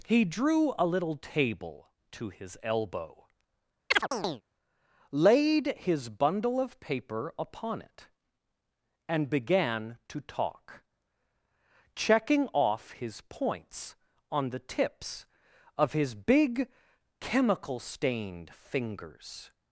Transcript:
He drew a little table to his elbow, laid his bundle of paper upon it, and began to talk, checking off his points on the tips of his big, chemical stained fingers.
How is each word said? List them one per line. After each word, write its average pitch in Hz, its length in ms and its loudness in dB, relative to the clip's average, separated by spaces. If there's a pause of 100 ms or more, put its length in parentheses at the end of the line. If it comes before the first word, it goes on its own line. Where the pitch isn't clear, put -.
He 226 200 4
drew 285 520 2
a 180 80 4
little 170 300 0
table 101 720 -4 (220)
to 113 180 -8
his 92 340 -14
elbow, 92 640 -4 (1800)
laid 269 560 6 (100)
his 143 320 -2
bundle 196 500 0
of 262 220 -6
paper 127 560 -6
upon 190 460 -8
it, - 260 -20 (1000)
and 151 220 0
began 117 800 0
to 147 120 -8
talk, - 600 -8 (1120)
checking 226 540 2
off 113 440 0
his - 300 -10
points - 720 -8 (360)
on 139 180 0
the 127 100 -6
tips - 640 -6 (520)
of 151 160 2
his 139 220 0
big, 240 540 4 (500)
chemical 208 600 0
stained 101 720 -4
fingers. - 1000 -8 (220)